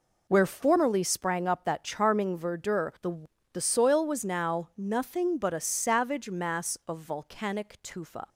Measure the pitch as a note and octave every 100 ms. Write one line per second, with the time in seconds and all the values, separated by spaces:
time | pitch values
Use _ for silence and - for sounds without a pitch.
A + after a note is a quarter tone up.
0 | _ _ _ G3 F#3 - C4+ F4 C#4 G3+
1 | F3+ - F#3 F3+ F3+ F3+ - D3+ - -
2 | G#3+ G#3+ F#3+ F3 E3+ E3+ G3+ G#3 D#3+ _
3 | F3+ E3+ D#3 _ _ F3+ - B3 B3 D4+
4 | D#4 C#4 G3 F3 E3+ E3+ E3 - G3 A3+
5 | C4 F4+ F4+ D#4+ G3 E3 - - A#3+ A3+
6 | B3 C#4+ A3+ F3+ F3 E3 F3 - - D#3+
7 | D#3 D3+ - - G#3+ G3+ G#3 - - F#3
8 | D#3+ - -